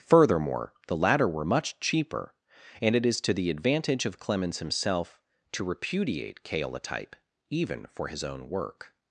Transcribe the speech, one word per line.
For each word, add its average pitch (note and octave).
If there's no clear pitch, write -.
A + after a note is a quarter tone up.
Furthermore, D#2+
the F2
latter A2+
were D#2
much A#2+
cheaper, -
and A2+
it A#2+
is A#2+
to A2
the F2+
advantage B2+
of G2+
Clemens F#2+
himself E2+
to -
repudiate F2+
kaolatype, B1+
even C3+
for -
his D2+
own C2+
work. E2